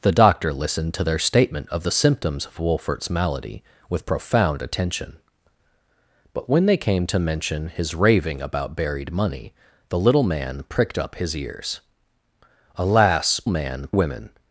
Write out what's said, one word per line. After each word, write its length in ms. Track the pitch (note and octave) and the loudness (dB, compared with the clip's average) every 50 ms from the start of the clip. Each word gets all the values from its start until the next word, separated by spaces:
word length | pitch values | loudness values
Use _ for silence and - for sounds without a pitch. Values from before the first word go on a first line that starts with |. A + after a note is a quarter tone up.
The 100 | - G#2 | 2 4
doctor 400 | E2+ G2 A2+ G#2 F2 - - D#2+ | 6 8 6 6 6 4 -2 -4
listened 440 | C#2+ C2+ D2+ D#2 - - D#2+ D#2+ - | -2 -2 -4 -4 -4 -4 -4 -4 -4
to 80 | - F2+ | -2 -2
their 160 | E2 D#2+ D#2 | -2 -2 -2
statement 500 | - - - B2 C3 - D#2 D2 - - | -2 2 4 4 2 2 -2 -10 -8 -6
of 140 | - D#2+ D#2 | -8 -4 -4
the 80 | E2+ | -2
symptoms 560 | - - - D3 C#3+ - - E2 D2 C#2 - | -2 2 2 2 2 2 -2 -4 -4 -4 -8
of 100 | - - | -12 -8
Wolfert's 520 | - E2 E2+ E2 D#2 - - C#2+ - - - | -4 0 0 0 0 -2 -6 -6 -6 -6 -4
malady 540 | E2+ E2+ F2+ E2+ C#2 C2+ - G#1+ - - _ _ _ _ _ | -2 0 0 0 -2 -4 -6 -10 -14 -14 _ _ _ _ _
with 200 | _ F2+ F2 - | _ -4 -4 -2
profound 560 | - F#2 - - - - A#2 G2+ D#2+ D2 C2 B1+ | -2 -4 -4 -2 0 2 2 4 2 0 -4 -6
attention; 540 | - - - F2+ F2 - - - - - - _ _ _ _ _ _ _ _ _ _ _ _ _ _ _ _ _ _ _ _ _ _ _ | -6 -4 -2 -2 -4 -4 -6 -10 -12 -16 -20 _ _ _ _ _ _ _ _ _ _ _ _ _ _ _ _ _ _ _ _ _ _ _
but 160 | - - - | -8 -2 2
when 160 | C3+ E3 F#3 | 2 4 4
they 120 | G#3 G3+ | 4 2
came 280 | - - A2 G2 F#2 F2+ | 2 2 2 2 2 2
to 140 | - - F#2+ | 0 0 0
mention 500 | E2+ D#2+ D#2+ D#2 - - D#2 D2+ D#2 E2 | 0 0 -2 -2 -4 -4 -4 -4 -6 -6
his 240 | - - E2+ D#2+ E2 | -4 -4 -4 -4 0
raving 480 | E2 F#2+ A2 A2+ F#2+ D2+ D#2+ C#2+ C2+ | 2 4 6 6 4 2 -2 -6 -6
about 340 | C2+ D2 - C#2+ C#2 - D2+ | -8 -6 -4 -6 -6 -6 -4
buried 360 | E2+ D#2+ D2 D2 C#2 C#2 - | -4 -4 -4 -4 -6 -8 -6
money, 420 | E2+ F#2 G#2+ F#2+ - C2 A1 - _ _ _ _ _ _ _ _ | -2 -2 -2 -2 -4 -8 -12 -16 _ _ _ _ _ _ _ _
the 100 | - F2 | -2 4
little 240 | F#2 A#2 C3 D3 C3 | 4 4 6 6 4
man 420 | F#2+ D#2+ D2 C2+ C2 C2 C#2 C2+ _ | 2 0 -2 -4 -6 -8 -10 -12 _
pricked 280 | - - - - - | 0 0 0 0 0
up 200 | - D2 D2 - | -6 -6 -6 -6
his 180 | - F2+ D#2+ D#2 | -6 -6 -4 -4
ears. 460 | D2+ C#2 - - - - - - - _ _ _ _ _ _ _ _ _ _ _ _ _ _ _ _ _ _ _ | -6 -8 -8 -10 -10 -10 -10 -10 -10 _ _ _ _ _ _ _ _ _ _ _ _ _ _ _ _ _ _ _
Alas, 640 | - F#2 F#2+ G#2+ A2+ G#2+ F#2+ E2+ D#2 - - - - - | -2 0 4 6 6 6 6 4 0 0 -2 -4 -2 -2
man 420 | - F2+ D#2+ D2 C2 C2 B1+ C#2 - | -2 -2 0 -2 -4 -6 -8 -6 0
women 420 | - G2 F2 D2 C2 - A2 A2 _ _ _ _ | 2 2 2 2 -2 -8 -12 -18 _ _ _ _